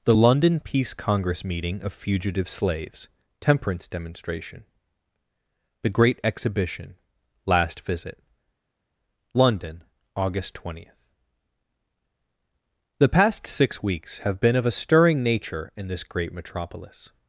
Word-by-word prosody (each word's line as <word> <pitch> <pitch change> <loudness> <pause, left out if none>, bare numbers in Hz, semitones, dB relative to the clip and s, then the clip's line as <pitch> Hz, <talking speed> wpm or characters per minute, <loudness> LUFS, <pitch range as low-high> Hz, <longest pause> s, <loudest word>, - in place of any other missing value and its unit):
The 115 - +6
London 140 +9 +6
Peace 135 -4 -2
Congress 95 -4 -1
Meeting 85 +1 -5
of 100 -1 -5
Fugitive 95 -2 -3
Slaves 80 -7 -4 0.3
Temperance 125 -12 +1
Demonstration 85 -1 -9 1.2
The - - 0
Great 115 +4 +4
Exhibition: 105 -4 -3 0.5
last 85 -3 +2
visit. - - -6 1.2
LONDON, 90 -11 +2 0.3
August 95 0 -3
twentieth. 85 -1 -14 1.9
The 140 - +7
past 200 - +4
six 140 -3 +1
weeks 95 -6 -4
have 100 -2 -3
been 115 +3 +4
of 125 -1 +2
a - - +3
stirring 160 0 +5
nature 110 -9 -2
in 100 -2 -9
this 90 -2 -5
great 85 -2 -5
metropolis. 85 0 -11
100 Hz, 110 wpm, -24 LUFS, 90-120 Hz, 1.9 s, The